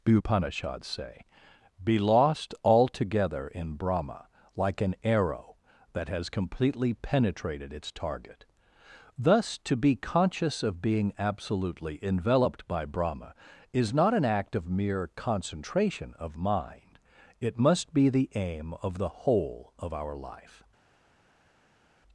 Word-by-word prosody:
The 115 -1 +7
Upanishads 100 -4 -1
say: - - -8 0.6
Be 110 +1 +4
lost 120 +9 +4
altogether 110 -6 +4
in 80 -3 -8
Brahma 85 -5 -4 0.3
like 95 +3 -1
an 95 -3 0
arrow 110 -4 +1 0.4
that - - -4
has 85 0 -4
completely 120 +6 0
penetrated 95 - -2
its 75 0 -10
target. - - -9 0.7
Thus 200 - +4
to 140 - +1
be 135 +2 +4
conscious 170 - +1
of 100 -7 -2
being 110 -3 +1
absolutely 95 -6 -3
enveloped 115 +7 +2
by 85 -4 -3
Brahma 85 +3 -5 0.4
is 125 -2 +1
not 165 +8 +5
an 230 - +3
act 105 -3 -1
of 95 -6 -3
mere 95 -1 -1
concentration 105 - -2
of 80 -2 -10
mind. 95 -3 -4 0.4
It 115 0 -3
must 165 +6 +4
be 135 -2 +6
the 130 0 +2
aim 85 -5 -5
of 95 -3 -4
the 100 - -5
whole - - 0
of 85 -2 -8
our 75 -1 -6
life. 70 -2 -15
100 Hz, 125 wpm, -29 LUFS, 85-125 Hz, 0.7 s, The